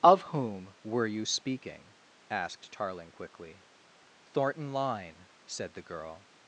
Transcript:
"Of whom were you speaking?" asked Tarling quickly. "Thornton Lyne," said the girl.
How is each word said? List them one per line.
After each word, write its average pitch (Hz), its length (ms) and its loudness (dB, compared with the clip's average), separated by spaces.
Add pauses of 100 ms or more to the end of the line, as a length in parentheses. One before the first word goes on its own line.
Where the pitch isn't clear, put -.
"Of 185 200 10
whom 101 600 -6
were 113 260 0
you 107 180 -2
speaking?" - 680 -6 (360)
asked 92 400 -4
Tarling 90 400 -6
quickly. 85 540 -14 (600)
"Thornton 139 480 -2
Lyne," 98 540 -4 (180)
said - 300 -10
the 90 80 -12
girl. 80 460 -12 (180)